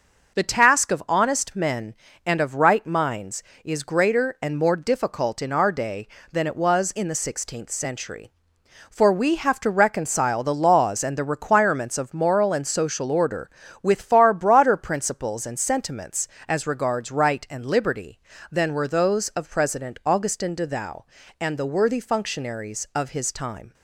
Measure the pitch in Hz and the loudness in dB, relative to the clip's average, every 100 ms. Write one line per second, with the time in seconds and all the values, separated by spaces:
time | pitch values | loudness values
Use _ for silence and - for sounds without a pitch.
0 | _ _ _ - 190 233 240 277 - 170 | _ _ _ -4 -2 6 6 6 0 -4
1 | - 170 233 277 - 196 160 120 110 - | 0 0 2 0 -4 -4 -2 -2 -6 -16
2 | - _ - 170 143 135 160 214 - 165 | -20 _ -2 0 0 4 4 4 0 -2
3 | 151 113 95 - _ - - 151 139 160 | 0 -4 -8 -14 _ -18 -8 -6 -2 2
4 | 196 233 262 - 151 147 160 175 151 254 | 4 2 -2 -4 -6 0 0 0 0 -2
5 | - - 120 - 135 143 196 147 113 101 | -2 -2 -2 -2 -4 0 0 0 -6 -6
6 | 107 - - 170 156 - 170 180 190 - | -10 -20 -8 -4 -4 0 2 2 0 -4
7 | 180 160 139 - - 120 - - 135 123 | -4 -4 -6 -8 -10 -12 -10 -8 -6 -8
8 | - 90 107 _ _ _ _ - - - | -10 -14 -16 _ _ _ _ -20 -20 4
9 | 214 185 277 320 277 254 226 190 208 202 | 4 4 0 2 0 0 0 4 4 2
10 | 156 - 127 117 135 147 165 175 113 101 | -4 0 0 0 -2 2 6 6 4 0
11 | 135 139 143 147 - 214 208 143 117 - | -4 -4 -4 -6 2 4 4 0 -4 -6
12 | 127 160 165 196 208 156 139 - 156 - | -6 -2 2 2 2 0 -2 -2 -2 -2
13 | 131 160 165 101 62 _ - - 185 196 | -2 0 0 -2 -12 _ -20 -6 -2 -2
14 | - 226 226 190 190 247 262 202 - 151 | 4 6 6 4 4 6 6 2 -2 -4
15 | - - 117 110 120 120 - 262 - 120 | -4 -6 -6 -6 -8 -6 -2 -2 -4 -10
16 | 82 - - - - 156 151 135 131 123 | -8 -8 -8 -12 -6 -4 -4 -2 -2 -2
17 | 117 135 151 139 - 131 123 208 208 110 | -4 2 2 2 -8 -12 -2 0 0 -6
18 | 85 - _ - - 156 160 147 143 165 | -10 -20 _ -20 -6 -2 -2 -2 -2 2
19 | 185 208 - - 156 - 147 131 127 117 | 2 0 -4 -8 -4 -2 0 -2 -10 -6
20 | 147 190 202 - 180 170 160 135 101 50 | 0 0 0 -4 -6 -4 -6 -6 -8 -14
21 | _ - - _ 160 143 139 165 220 247 | _ -20 -20 _ -6 -4 -4 0 2 0
22 | - 220 202 - 127 113 107 107 - 143 | -2 -4 -4 -8 -6 -8 -8 -10 -6 -6
23 | 139 147 127 - 127 104 113 _ | -4 -6 -6 -6 -8 -10 -16 _